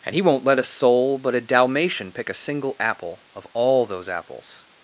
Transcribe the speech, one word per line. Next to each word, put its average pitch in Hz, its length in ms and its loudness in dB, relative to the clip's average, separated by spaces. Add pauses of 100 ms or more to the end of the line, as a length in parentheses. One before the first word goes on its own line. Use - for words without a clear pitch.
And - 120 -6
he 170 80 2
won't 139 220 2
let 135 160 4
a 123 40 -2
soul 127 540 2
but 131 180 -2
a 123 60 0
Dalmatian 127 680 0
pick - 180 -10
a 95 40 -8
single 143 460 -6
apple 98 440 -6 (120)
of 95 180 -16
all 123 320 2
those 92 220 -8
apples. 82 560 -10 (200)